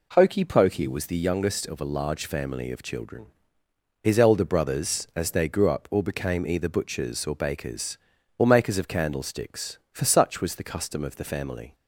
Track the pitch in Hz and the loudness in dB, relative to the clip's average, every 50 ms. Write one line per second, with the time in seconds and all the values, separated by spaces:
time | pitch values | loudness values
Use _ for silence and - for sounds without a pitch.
0 | _ _ - 180 185 185 - 202 180 - - 123 98 95 - - 78 65 65 73 | _ _ 6 6 6 6 4 -2 -2 4 4 6 6 6 2 -2 -4 -4 -4 -6
1 | - - 90 85 82 92 90 98 98 101 - - - - 80 73 73 71 71 71 | -6 -4 -4 -2 0 0 0 0 -2 -2 -2 -4 -8 -8 -8 -8 -6 -4 -4 -4
2 | 71 76 78 - - - - 76 69 67 67 64 64 62 64 - - - - 60 | -2 -4 -4 -6 -6 -6 -4 -4 -4 -4 -6 -6 -6 -8 -8 -10 -10 -10 -8 -8
3 | 57 - - 62 110 - _ _ _ _ _ _ _ _ _ _ _ _ _ _ | -8 -10 -14 -16 -16 -18 _ _ _ _ _ _ _ _ _ _ _ _ _ _
4 | - 110 104 113 117 110 110 92 92 80 - 85 76 69 67 71 82 - - - | 2 4 6 8 8 8 6 6 4 2 2 0 2 0 -2 -2 -2 -4 -6 -6
5 | - _ _ 82 85 - - 90 82 76 - 101 101 87 69 69 _ - - 104 | -8 _ _ -4 -4 -2 0 0 0 0 2 4 4 4 2 0 _ -2 -2 -2
6 | 90 101 - - - 95 90 85 - - 87 85 78 85 - - - - - - | -2 -2 -6 -4 -2 -2 0 0 0 -2 -2 -2 -2 -2 -2 -2 -4 -2 -6 -6
7 | 69 60 58 - - 76 73 _ 76 71 71 - - 65 57 55 - - - _ | -6 -6 -6 -6 -6 -6 -4 _ -4 -4 -4 -6 -8 -10 -10 -8 -10 -10 -10 _
8 | _ _ _ _ _ _ _ - 117 120 123 120 117 - 101 95 87 - - 90 | _ _ _ _ _ _ _ 2 4 6 6 6 4 2 -4 -4 -4 -4 -2 -2
9 | 80 76 71 67 65 - - - - - - - - - - _ _ _ _ - | -2 -2 -2 -6 -8 -8 -8 -10 -10 -10 -10 -12 -12 -12 -12 _ _ _ _ -4
10 | 139 - - 165 - - - - 95 85 - - - - - 85 - - - 76 | 0 4 6 6 4 4 0 -6 -6 -6 -4 -8 -10 -8 -8 -8 -8 -6 -6 -6
11 | 73 69 - - 80 - - 73 69 67 62 57 58 67 _ _ _ | -6 -8 -8 -10 -8 -6 -6 -6 -6 -8 -10 -12 -14 -18 _ _ _